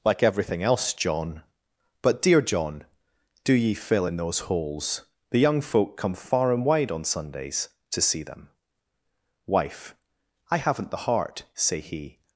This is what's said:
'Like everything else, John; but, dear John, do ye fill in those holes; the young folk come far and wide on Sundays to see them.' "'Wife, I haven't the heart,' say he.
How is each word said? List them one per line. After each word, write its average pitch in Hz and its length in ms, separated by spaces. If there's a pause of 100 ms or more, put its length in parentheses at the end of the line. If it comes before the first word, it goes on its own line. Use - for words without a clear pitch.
'Like 104 200
everything 95 400
else, 120 300
John; 80 520 (600)
but, 120 200
dear 175 180
John, 78 440 (580)
do 135 100
ye 113 220
fill 98 320
in 85 120
those 85 240
holes; 76 640 (260)
the 120 80
young 147 220
folk - 360
come 95 160
far 127 400
and 123 120
wide 147 260
on 82 120
Sundays 69 680 (220)
to - 100
see 80 220
them.' - 260 (960)
"'Wife, 90 480 (560)
I 170 80
haven't 143 320
the - 60
heart,' - 480 (100)
say - 260
he. 73 380 (160)